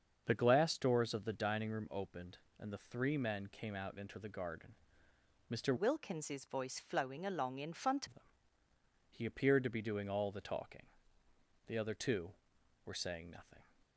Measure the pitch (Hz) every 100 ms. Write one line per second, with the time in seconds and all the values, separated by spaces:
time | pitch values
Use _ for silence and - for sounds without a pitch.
0 | _ _ - 113 120 135 160 - 127 120
1 | 117 110 107 98 104 107 110 110 107 98
2 | 95 87 90 - _ - 104 101 - 120
3 | 131 151 117 104 98 - 110 98 95 98
4 | 101 98 104 98 87 82 - - - -
5 | - _ _ _ _ 117 - 131 214 311
6 | - 165 - 139 - 135 131 - - 170
7 | 131 143 196 170 127 131 151 170 262 277
8 | - - - _ _ _ _ _ _ _
9 | _ - 113 - 135 139 123 117 107 104
10 | 101 101 104 98 - - - - - -
11 | - _ _ _ _ _ - 113 107 107
12 | - 104 85 - _ _ _ _ - -
13 | 92 85 85 - - 76 - _ _